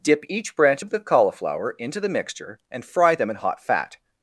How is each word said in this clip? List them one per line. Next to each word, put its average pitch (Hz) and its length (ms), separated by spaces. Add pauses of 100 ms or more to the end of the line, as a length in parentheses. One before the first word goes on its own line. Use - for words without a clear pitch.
Dip 151 240
each 208 280
branch 143 280
of 202 100
the 214 80
cauliflower 98 760
into 135 220
the 101 100
mixture 101 500 (120)
and 123 140
fry 170 300
them 107 140
in 107 80
hot 98 240
fat. - 360 (260)